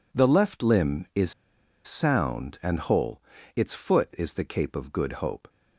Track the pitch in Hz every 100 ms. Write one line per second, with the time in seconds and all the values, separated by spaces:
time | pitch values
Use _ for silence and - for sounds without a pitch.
0 | _ - 131 165 208 - 117 107 76 73
1 | - 101 92 - _ _ _ _ - -
2 | 156 127 69 58 65 - 90 82 - 98
3 | 58 55 _ - - - 107 - - 180
4 | - - 85 - 80 - 73 73 67 90
5 | 69 - 67 50 - _ _